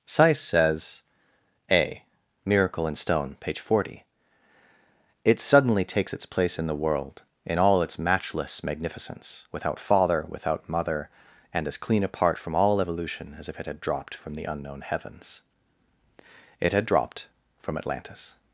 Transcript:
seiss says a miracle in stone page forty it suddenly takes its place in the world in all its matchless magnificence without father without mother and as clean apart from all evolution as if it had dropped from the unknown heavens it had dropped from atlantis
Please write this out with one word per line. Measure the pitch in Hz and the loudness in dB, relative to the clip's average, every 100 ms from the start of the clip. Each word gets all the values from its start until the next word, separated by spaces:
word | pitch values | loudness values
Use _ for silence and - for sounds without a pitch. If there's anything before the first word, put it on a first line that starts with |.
| - | -2
seiss | - 165 139 | 4 4 4
says | - 85 80 78 - - _ _ _ _ _ _ _ | 2 4 4 2 -6 -14 _ _ _ _ _ _ _
a | 90 73 90 _ _ _ _ | 4 4 -4 _ _ _ _
miracle | 98 101 92 - 80 | 2 4 4 0 -4
in | |
stone | 76 - 80 69 73 | -4 0 0 -2 -8
page | - 78 | -8 -8
forty | - 107 - - _ _ _ _ _ _ _ _ _ _ _ _ | 0 0 0 -12 _ _ _ _ _ _ _ _ _ _ _ _
it | 113 113 | 2 4
suddenly | - 143 127 104 | 6 6 6 0
takes | 92 104 92 | 0 -2 -2
its | - | -6
place | - - 90 - | -6 -2 0 0
in | 80 | -4
the | |
world | 76 78 71 69 - _ _ | -2 0 -2 -4 -14 _ _
in | - 85 | -4 2
all | 98 98 | 4 4
its | 82 - | 0 -2
matchless | 85 92 - 82 71 - | 0 0 0 -6 -6 -6
magnificence | 76 73 80 - - - - - - | -6 -6 -6 -6 -10 -10 -12 -14 -12
without | - - - | -6 -6 -6
father | - 98 90 82 80 | 2 4 6 2 -2
without | 78 80 78 - | -6 -4 -4 -2
mother | 82 82 78 73 _ - _ _ | -2 -2 -4 -6 _ -20 _ _
and | 87 76 | -4 -4
as | - | -6
clean | - 107 | 0 0
apart | 95 - 87 82 | 0 2 2 2
from | - | -2
all | 80 101 101 | 2 2 2
evolution | 90 85 82 - 73 73 | 0 -4 -6 -8 -12 -12
as | 80 | -12
if | - | -10
it | 76 | -10
had | 71 | -6
dropped | - 71 - | -4 -4 -6
from | - - | -14 -12
the | 76 85 | -8 -8
unknown | 76 71 69 | -8 -10 -12
heavens | - 82 - - - - _ _ _ _ _ _ _ - _ - _ _ | -6 -6 -8 -16 -16 -18 _ _ _ _ _ _ _ -20 _ -20 _ _
it | 87 | 0
had | 98 107 | 2 4
dropped | 82 60 - - _ _ _ | 2 2 -10 -20 _ _ _
from | - 78 | -8 -6
atlantis | - 67 - - - _ _ | -6 -8 -10 -14 -14 _ _